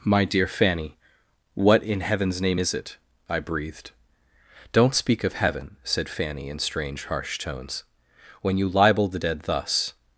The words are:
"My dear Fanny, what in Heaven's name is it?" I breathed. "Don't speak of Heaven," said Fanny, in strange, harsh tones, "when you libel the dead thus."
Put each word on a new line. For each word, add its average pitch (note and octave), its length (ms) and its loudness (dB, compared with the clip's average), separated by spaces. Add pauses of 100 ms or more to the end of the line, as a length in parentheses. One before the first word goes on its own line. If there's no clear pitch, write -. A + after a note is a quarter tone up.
"My G2+ 220 4
dear F#2 220 0
Fanny, E2+ 480 0 (580)
what G#2 300 4
in G2+ 180 -4
Heaven's F#2 400 -2
name F#2 180 0
is F2+ 160 -2
it?" - 240 -10 (320)
I E2+ 120 -2
breathed. D#2 500 -8 (800)
"Don't B2 240 4
speak - 300 0
of F#2 80 0
Heaven," C#2+ 500 -4
said - 260 -4
Fanny, C#2+ 400 -6
in D2 100 -8
strange, C#2+ 460 -6
harsh - 340 -6
tones, C2+ 440 -10 (580)
"when F#2+ 160 0
you F#2+ 120 2
libel G2 400 6
the F2+ 100 -6
dead D#2+ 240 -2
thus." - 520 -4 (240)